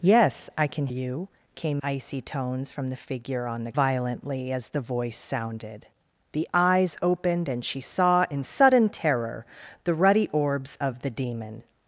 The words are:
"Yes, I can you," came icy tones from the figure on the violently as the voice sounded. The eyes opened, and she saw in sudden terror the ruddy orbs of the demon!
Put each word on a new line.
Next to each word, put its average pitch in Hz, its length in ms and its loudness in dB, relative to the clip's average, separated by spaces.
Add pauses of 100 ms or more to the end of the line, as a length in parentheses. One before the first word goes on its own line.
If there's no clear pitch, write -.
"Yes, 196 560 4
I 156 80 2
can 143 220 -2
you," 127 400 -4 (300)
came 147 260 -2
icy 139 400 -4
tones 131 500 -4
from 131 160 -6
the 127 80 -6
figure 123 500 -6
on 117 200 -4
the 117 60 -8
violently 131 800 -2
as 131 160 -4
the 143 140 -4
voice 120 380 -4
sounded. 113 680 -6 (460)
The 156 200 -2
eyes 180 480 4
opened, 175 460 0
and 123 160 -2
she - 160 -6
saw 180 500 2
in 139 140 -2
sudden 254 460 6
terror 117 560 -2 (400)
the 170 100 2
ruddy 202 380 4
orbs 143 480 0
of 127 180 -2
the 135 120 -4
demon! 113 520 -6 (240)